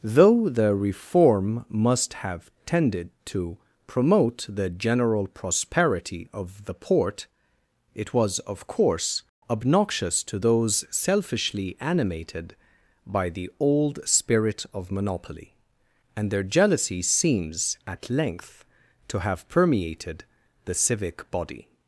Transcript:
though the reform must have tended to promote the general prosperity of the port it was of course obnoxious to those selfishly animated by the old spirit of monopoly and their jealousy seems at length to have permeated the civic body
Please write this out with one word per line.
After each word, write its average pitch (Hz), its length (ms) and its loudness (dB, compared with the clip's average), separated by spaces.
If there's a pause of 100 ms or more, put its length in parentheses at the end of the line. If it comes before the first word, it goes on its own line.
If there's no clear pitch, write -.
though 190 460 6
the 110 240 2
reform 104 960 2
must 117 460 2
have 90 340 -10 (160)
tended 113 460 0 (140)
to 87 340 -4 (260)
promote 135 640 2
the 98 220 -4
general 110 560 0
prosperity 95 1040 -2
of 101 320 -12
the 92 80 -8
port 113 540 -2 (680)
it 107 180 -8
was 110 280 0
of - 260 -10
course - 560 0 (260)
obnoxious 120 760 0
to - 160 -8
those 113 520 2
selfishly 117 920 -2
animated 92 760 -4 (500)
by 92 240 0
the 90 300 -6
old 143 480 2
spirit 110 680 0
of 92 200 -8
monopoly 95 600 -6 (600)
and 104 160 -2
their 101 140 0
jealousy 139 580 2
seems 85 840 -2
at - 240 -12
length 120 540 -6 (460)
to 104 100 -4
have 92 300 -4
permeated 90 760 0 (420)
the 90 100 -6
civic 101 540 -4
body 82 420 -8 (180)